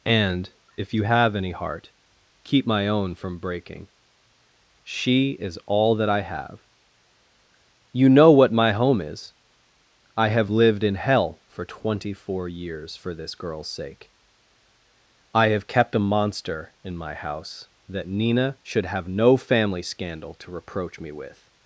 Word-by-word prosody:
And, 95 -5 +2 0.3
if 100 0 -8
you 110 -1 0
have 115 0 +3
any 95 -3 -4
heart, - - -9 0.5
keep 135 -3 +1
my 105 -3 +1
own 100 -4 -2
from 90 -2 -10
breaking. 90 -1 -10 0.9
She 130 +2 +1
is 100 -9 -9
all 110 +3 +3
that 110 -1 -1
I 105 0 +1
have. - - -11 1.3
You 130 +1 +5
know 150 +5 +10
what 135 -5 +7
my 115 -1 +4
home 120 0 +2
is; 75 - -12 0.8
I 110 -1 +2
have 110 -2 +1
lived 110 -1 +4
in 105 -2 +1
hell 130 +5 +1
for - - -10
twenty 105 -2 -6
four 95 -2 -7
years 85 -2 -10
for 90 -2 -10
this 80 0 -10
girl's 80 -4 -9
sake. - - -12 1.2
I 115 -1 +5
have 105 -2 -1
kept 120 -1 +1
a 105 -3 +2
monster 105 0 -3
in 90 -2 -9
my 80 -3 -10
house 75 0 -10 0.2
that 85 - -8
Nina 115 +7 0
should - - -2
have 95 -3 -6
no 115 +7 +5
family 105 -8 0
scandal 85 -3 -9
to - - -17
reproach - - -9
me 80 -2 -12
with. 75 - -16
105 Hz, 150 wpm, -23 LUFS, 90-115 Hz, 1.3 s, know